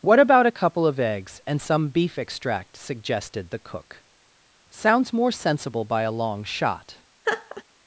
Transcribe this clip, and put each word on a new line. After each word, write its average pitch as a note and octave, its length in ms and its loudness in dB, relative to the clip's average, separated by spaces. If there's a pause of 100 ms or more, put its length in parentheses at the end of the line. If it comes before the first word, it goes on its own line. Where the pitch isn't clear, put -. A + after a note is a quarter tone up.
"What G#3+ 160 8
about B3+ 280 6
a A#3 40 4
couple E3+ 380 0
of C3+ 100 0
eggs G#2+ 480 -4
and D3 140 -2
some D#3 320 0
beef E3+ 300 0
extract?" A2 560 -6
suggested G#2+ 760 -6
the A#2 80 -8
cook. - 460 -16 (640)
"Sounds A#3 440 2
more A#3 180 2
sensible B2+ 540 -2
by A2 160 0
a A2 100 -2
long A2 320 -4
shot." - 540 -4 (880)